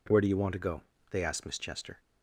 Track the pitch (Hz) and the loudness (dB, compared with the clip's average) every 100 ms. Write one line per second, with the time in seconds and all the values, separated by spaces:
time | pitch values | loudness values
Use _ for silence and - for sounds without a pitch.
0 | - 104 101 98 98 90 92 78 - _ | 6 4 6 2 0 -2 -4 -4 -10 _
1 | _ 95 82 - 76 - - - - - | _ -4 -2 -4 -8 -10 -8 -10 -12 -16
2 | _ _ | _ _